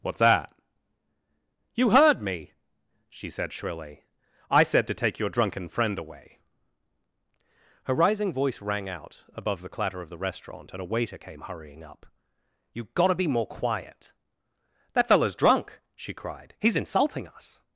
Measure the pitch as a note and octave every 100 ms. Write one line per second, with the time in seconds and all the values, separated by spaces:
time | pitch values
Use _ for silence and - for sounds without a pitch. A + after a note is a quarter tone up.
0 | F2 - A#2 F#2+ - _ _ _ _ _
1 | _ _ _ _ _ _ _ - A#3+ A#3
2 | D#4 F3 G2+ F2+ D2+ _ _ _ _ _
3 | _ - F2+ F2 E2+ - F#2+ E2 D#2 D2
4 | _ _ _ _ _ D3 D#3+ C3+ A2 G#2
5 | A#2 - G#2 A#2+ G#2+ F#2+ F2 - A2+ F#2
6 | D#2+ D2 C2 _ _ _ _ _ _ _
7 | _ _ _ _ _ _ _ _ - C3
8 | F3+ G#3 G#3 C3 C#3 - G2+ G#2 G2 F2
9 | - - - - G2+ F#2 F2 - G2+ F#2
10 | E2 E2+ F#2 - - F2 D2+ F#2+ F2+ A2+
11 | A2+ F#2 - D2+ - F2 D#2 D2 D#2 -
12 | - _ _ _ _ _ _ A#2 A2 -
13 | F3 D#3 E3+ A#2+ A2 - A#2+ G#2 C#2+ -
14 | - _ _ _ _ _ _ _ _ -
15 | B3 F#3+ A2 F#2 E3 C4 - - _ -
16 | - F#2 F2 D2 - - A3+ F3+ G2+ -
17 | D4 C#3 F#2+ - - - _